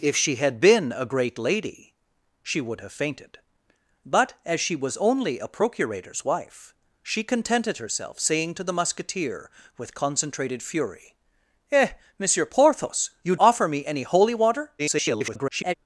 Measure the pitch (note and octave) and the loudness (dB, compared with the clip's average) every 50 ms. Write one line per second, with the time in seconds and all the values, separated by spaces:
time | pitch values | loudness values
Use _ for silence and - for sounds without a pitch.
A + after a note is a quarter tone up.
0 | D3 D3 C3+ - - D#3+ C3+ A2+ C#3+ C#3+ B2 A2 E3 F#3+ A#3 A3+ E3 B2 - B2+ | 0 0 0 2 0 0 0 0 0 -2 0 6 6 8 8 6 2 -4 -6 -6
1 | C3 A2 C3+ C3 B2 A#2+ _ - A2+ C3 F#3+ G#3+ F3 G2 - - - _ _ _ | -6 -2 -2 -2 -2 -2 _ -4 -2 -2 -2 -2 -4 -8 -12 -14 -20 _ _ _
2 | _ _ _ _ _ _ _ _ _ - - E3+ B2+ A2+ A2+ F#2 G2+ F#2+ - - | _ _ _ _ _ _ _ _ _ -6 -4 -4 -4 -4 -8 -10 -10 -16 -6 -4
3 | C#3+ D3+ C3+ - - _ - - _ _ _ _ _ _ _ _ _ _ _ _ | -4 -4 -4 -10 -16 _ -20 -20 _ _ _ _ _ _ _ _ _ _ _ _
4 | _ C3+ D#3 G#3 B3+ - - _ _ E3 E3+ D#3 - - F3 C#3 C3 C3 B2 - | _ 0 2 2 2 2 -2 _ _ -4 -2 -2 0 -2 -2 -2 -2 -4 -4 0
5 | F#3+ A3 C4 C4+ B3 E3+ B2+ - A2 - - - G3 A#3+ - - E3 A2+ G#2 F#2+ | 0 2 2 2 -2 -4 -4 -6 -8 -12 -2 0 0 0 0 -2 -4 -4 -4 -8
6 | F2+ G2+ - - - C3 D#3+ F3 - - - - - - _ _ _ _ _ _ | -10 -10 -12 -6 -2 -2 -2 -2 -4 -12 -20 -20 -20 -20 _ _ _ _ _ _
7 | _ - - A3 A3 - B3+ A#3 A3 - A#3 A#3+ A3+ A3 E3+ - A#2 G2+ - - | _ -6 -4 -4 -2 -2 -2 -2 0 0 0 0 0 -2 -6 -6 -6 -6 -6 -6
8 | - - - - - - D#3+ D#3+ D#3+ E3+ E3+ - F#3 F3+ F3+ F3 E3+ E3 - - | -6 -8 -8 -4 0 2 2 2 0 -2 -6 -6 -6 -4 -2 0 -2 -2 -4 -6
9 | F3+ - - G3 D#3+ B2 F#2+ D2+ - - _ - - - _ - A#2+ - _ - | -10 -8 -6 -4 -4 -4 -4 -8 -12 -18 _ -20 -20 -20 _ -14 -14 -14 _ -2
10 | C#3+ C#3+ C#3+ - - D3 - - C3+ B2+ B2+ A#2+ - - - D#3+ C3+ G2+ E2+ - | -2 0 0 -2 -4 -4 -6 -6 -6 -6 -6 -8 -8 -6 -2 -2 -2 -2 -6 -14
11 | - - _ _ _ _ _ _ _ _ _ _ _ _ C#4+ C#4 B3+ - - _ | -20 -20 _ _ _ _ _ _ _ _ _ _ _ _ 4 4 4 4 0 _
12 | _ _ _ _ F#3+ F3+ - F3+ D3+ - - - C#3 D#3 - - - - - - | _ _ _ _ -2 0 2 0 0 0 4 6 6 6 6 2 -6 -6 -4 -4
13 | - - _ _ _ E3+ F#3 - - A#3 A#3+ - A3 E3 D3 C#3+ C#3+ - D3+ C#3 | -6 -6 _ _ _ 0 4 6 6 6 6 6 0 0 0 -4 -4 -4 -4 -4
14 | B2+ - - F3+ G#3 A3+ A#3+ A3 A3 A3+ A#3 C#4+ D4+ - _ - D3+ D3+ - D3+ | -2 2 6 6 6 6 4 2 2 2 2 0 -6 -10 _ -4 -4 0 0 0
15 | - - A#2 A2 C3+ - G#2 G#2+ C3+ C#3 - - - F3+ F3 _ _ | 0 0 0 0 -2 -4 -6 -6 -6 -4 -4 -4 -4 -4 -6 _ _